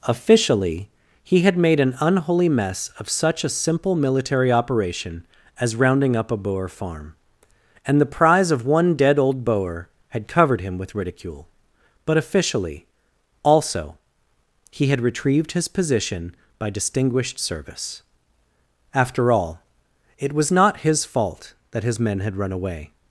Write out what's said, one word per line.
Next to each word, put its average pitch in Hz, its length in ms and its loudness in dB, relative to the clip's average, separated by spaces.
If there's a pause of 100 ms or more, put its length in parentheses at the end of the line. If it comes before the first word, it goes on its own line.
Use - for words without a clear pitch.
Officially, 101 800 2 (360)
he 180 180 2
had 185 160 2
made 165 220 4
an 131 200 2
unholy 175 500 0
mess 104 400 -2 (100)
of 110 100 -12
such - 340 -2
a 151 60 -2
simple 170 460 -2
military 131 560 0
operation 101 720 -2 (360)
as 117 160 -2
rounding 131 400 2
up 113 160 -4
a 113 60 -2
Boer 98 300 -4
farm, 80 460 -12 (720)
and 143 160 2
the 147 40 4
prize 170 440 4
of 127 160 0
one 165 300 2
dead 143 240 4
old 131 260 0
Boer 92 440 -2 (200)
had 104 180 -8
covered 139 340 2
him 92 180 -6
with 92 160 -10
ridicule; 87 520 -8 (600)
but 156 100 2
officially, 104 680 -2 (560)
also, 147 540 2 (760)
he 143 160 -2
had 135 140 0
retrieved 139 500 0
his 175 160 -2
position 104 680 -2 (220)
by 107 140 -6
distinguished 127 680 -2
service. - 640 -10 (920)
After 123 360 2
all, 85 300 0 (560)
it 139 160 -6
was 147 180 0
not 190 260 4
his 156 280 0
fault - 480 -4 (180)
that 110 120 -4
his 113 160 -2
men 104 220 0
had 98 160 -6
run 98 140 -4
away. 90 400 -6 (200)